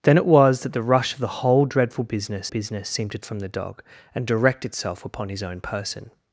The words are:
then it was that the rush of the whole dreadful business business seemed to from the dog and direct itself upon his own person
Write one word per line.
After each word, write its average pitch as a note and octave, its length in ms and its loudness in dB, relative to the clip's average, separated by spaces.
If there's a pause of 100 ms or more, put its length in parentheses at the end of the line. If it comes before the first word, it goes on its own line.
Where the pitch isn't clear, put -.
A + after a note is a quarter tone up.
then C#3+ 140 8
it F3+ 80 2
was C#3 360 6
that C3 120 -8
the B2 80 -2
rush B2+ 320 2
of - 60 -12
the A#2 220 -6
whole C3 260 4
dreadful B2 360 0
business G2+ 440 -6
business G#2+ 420 -8
seemed G#2+ 240 -6
to A2 120 -8
from G#2+ 160 -10
the F#2+ 80 -8
dog F#2+ 340 -8 (320)
and B2 100 -4
direct A#2+ 400 2
itself G2 400 -8
upon G2+ 260 -8
his G2 120 -8
own F2+ 180 -8
person - 500 -8 (220)